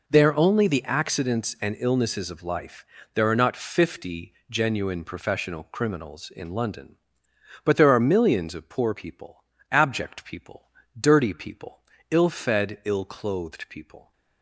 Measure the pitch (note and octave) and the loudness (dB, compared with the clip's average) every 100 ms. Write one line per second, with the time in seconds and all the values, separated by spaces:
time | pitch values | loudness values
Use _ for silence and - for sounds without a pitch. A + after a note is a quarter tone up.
0 | _ D3+ D3+ C#3+ F3 G#3+ G#3 C3+ - C3+ | _ 6 6 6 4 4 4 2 0 -2
1 | D#3 - B2 A#2 G#2 - G#2 G#2 B2 B2+ | -2 -2 0 -2 -4 -6 -6 -2 0 2
2 | A2+ - F2+ E2 F2 E2+ C#2 - _ - | 0 -4 -8 -8 -6 -6 -8 -20 _ -20
3 | - - A2 A2+ B2 - - - E3+ - | -8 0 2 4 2 0 -4 0 0 0
4 | F#2 E2+ F2 _ _ A2 A2+ G#2+ G2 F2+ | -10 -10 -12 _ _ -2 0 0 -2 -4
5 | E2 F2 - F#2+ - E2 - - A#2 E2+ | -8 -8 -4 -4 -6 -10 -12 -6 -6 -6
6 | D#2 D2+ - - E2+ G2 A#2 D#2+ C2+ _ | -12 -16 -18 -14 -10 -6 -6 -8 -18 _
7 | _ _ _ _ _ - - D3 D3 B2 | _ _ _ _ _ -4 0 6 6 6
8 | B2 G3+ A#3+ G#2+ E2 E2+ - - A2+ G2+ | 4 4 4 2 -2 -10 -8 -2 -2 -4
9 | E2+ _ - - _ _ _ C#3 D3+ A2 | -12 _ -20 -20 _ _ _ 2 2 -2
10 | D#2 - - F2 - - _ _ _ A2+ | -8 -12 -14 -16 -16 -20 _ _ _ -2
11 | C#3+ D3+ A#2 F2 - - - _ _ _ | 4 4 4 -4 -14 -14 -18 _ _ _
12 | _ D#3+ F3 - - G#2+ G2+ G#2 G#2 G2 | _ 2 2 0 0 0 0 -6 -4 -4
13 | F#2+ - G#2+ F#2+ E2 - - D#2 - - | -4 -8 -4 -4 -6 -12 -16 -16 -18 -20
14 | _ _ _ _ | _ _ _ _